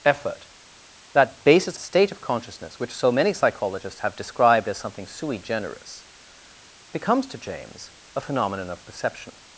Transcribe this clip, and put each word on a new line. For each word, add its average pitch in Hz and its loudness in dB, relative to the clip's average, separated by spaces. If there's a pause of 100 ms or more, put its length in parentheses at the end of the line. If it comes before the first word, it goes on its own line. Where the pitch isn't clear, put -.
Effort, - 0 (680)
that - 4
basis 170 4
state 196 2
of - -12
consciousness - -10
which 123 -6
so 127 2
many 156 2
psychologists 98 -2
have 101 -4
described 117 4
as 104 -6
something 101 -12
sui 151 -8
generis, 98 -10 (880)
becomes 247 -2
to - -14
James - -14 (260)
a 131 -4
phenomenon 98 -4
of 87 -12
perception. - -10 (240)